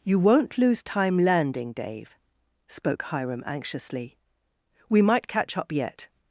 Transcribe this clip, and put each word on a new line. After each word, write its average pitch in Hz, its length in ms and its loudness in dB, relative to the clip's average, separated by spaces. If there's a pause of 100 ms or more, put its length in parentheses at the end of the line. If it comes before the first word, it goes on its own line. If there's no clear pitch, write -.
"You 190 160 2
won't 240 380 4
lose 247 260 2
time 190 360 0
landing, 143 540 2
Dave?" 110 420 -12 (520)
spoke - 360 -6
Hiram 127 420 -6
anxiously. 135 720 -10 (720)
"We 214 120 6
might 220 260 2
catch - 300 -4
up - 140 -8
yet." 139 360 -6 (220)